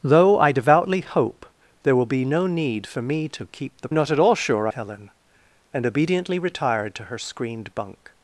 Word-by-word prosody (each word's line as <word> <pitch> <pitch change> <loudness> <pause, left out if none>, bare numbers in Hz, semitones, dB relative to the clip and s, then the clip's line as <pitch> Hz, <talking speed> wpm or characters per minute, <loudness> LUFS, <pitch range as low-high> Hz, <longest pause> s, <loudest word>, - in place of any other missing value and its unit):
"Though 175 +8 +6
I 150 -1 +6
devoutly 150 +7 +4
hope - - -2 0.4
there 135 - +4
will 125 -1 +2
be 130 +1 -1
no 165 +7 0
need 145 - -3
for 130 - -7
me 155 +4 -3
to - - -11
keep 140 -2 -12
the - - -10
not 155 -1 +1
at 155 0 +1
all 235 +4 +6
sure 110 - 0
Helen, 105 -3 -12 0.6
and 130 -3 -2
obediently 180 +7 0
retired 115 - -2
to - - -11
her - - -11
screened 115 -3 -9
bunk. 105 -4 -11
145 Hz, 190 wpm, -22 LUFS, 115-165 Hz, 0.6 s, Though